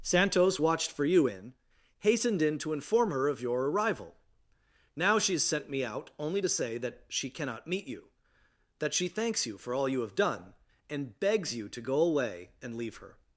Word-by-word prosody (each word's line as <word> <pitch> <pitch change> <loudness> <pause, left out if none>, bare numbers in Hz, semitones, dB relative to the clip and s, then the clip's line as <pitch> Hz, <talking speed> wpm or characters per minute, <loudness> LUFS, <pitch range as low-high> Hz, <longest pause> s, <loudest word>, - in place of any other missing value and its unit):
Santos 185 0 +4
watched 160 +1 +2
for 145 - -1
you 165 -2 +6
in 105 +3 -9 0.5
hastened 215 -2 +3
in 155 0 +2
to 155 0 -3
inform 210 - +2
her 135 -1 +1
of 145 -4 -1
your 125 +1 -1
arrival. 205 +7 -1 0.8
Now 200 +8 +4
she 210 -3 +3
has 165 - +3
sent 150 -1 0
me 135 -1 -2
out 110 -4 -7
only 155 +7 -2
to 185 - 0
say 115 -8 0
that 125 0 -7
she 135 - -2
cannot 135 -2 -7
meet 190 +3 -3
you, 390 +4 -12 0.7
that - - -2
she 180 -1 +3
thanks 220 - 0
you 105 -4 -9
for 125 +6 -7
all 135 0 +1
you 130 -1 0
have 105 -4 -7
done, - - 0 0.3
and 140 -7 -7
begs 195 - +1
you 110 -3 -7
to 120 - -10
go 135 +5 0
away 125 - +1
and 120 -3 -9
leave 115 -3 -7
her." - - -20
150 Hz, 200 wpm, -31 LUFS, 125-185 Hz, 0.8 s, you